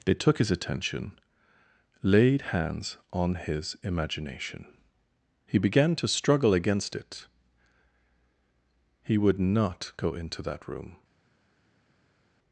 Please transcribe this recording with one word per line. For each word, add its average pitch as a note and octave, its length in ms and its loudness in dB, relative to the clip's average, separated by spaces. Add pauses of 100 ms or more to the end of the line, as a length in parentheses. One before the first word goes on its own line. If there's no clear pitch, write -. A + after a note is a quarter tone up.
They F#2 80 4
took - 260 2
his A2 120 2
attention, - 680 -4 (800)
laid A#2+ 400 6
hands D#2+ 560 -4 (140)
on F2+ 240 0
his D#2 480 -6
imagination. D#2 840 -6 (800)
He - 120 0
began C#3 380 4
to - 120 -4
struggle C#3 460 2
against G2 420 0
it. - 300 -12 (1800)
He A2 160 2
would G2 220 4
not F#2+ 560 0
go E2 180 -2
into E2 280 -10
that D2+ 260 -8
room. D2 300 -12 (1500)